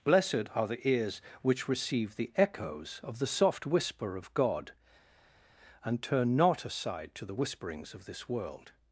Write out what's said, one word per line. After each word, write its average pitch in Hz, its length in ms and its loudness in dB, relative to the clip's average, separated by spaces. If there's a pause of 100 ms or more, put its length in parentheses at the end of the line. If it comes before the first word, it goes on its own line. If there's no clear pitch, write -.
Blessed 151 520 4
are 113 100 2
the 113 220 -6
ears 117 340 2 (220)
which 131 240 2
receive 117 480 -2
the - 200 -4
echoes - 680 0
of 117 160 -8
the 131 80 0
soft - 400 2
whisper 113 500 0
of - 160 -12
God, 95 400 0 (1120)
and 117 180 -2
turn 123 340 2
not 170 300 4
aside 82 500 -6
to 107 100 -10
the 98 80 -8
whisperings 95 640 -6
of - 120 -16
this - 220 -12
world. 98 440 -6 (200)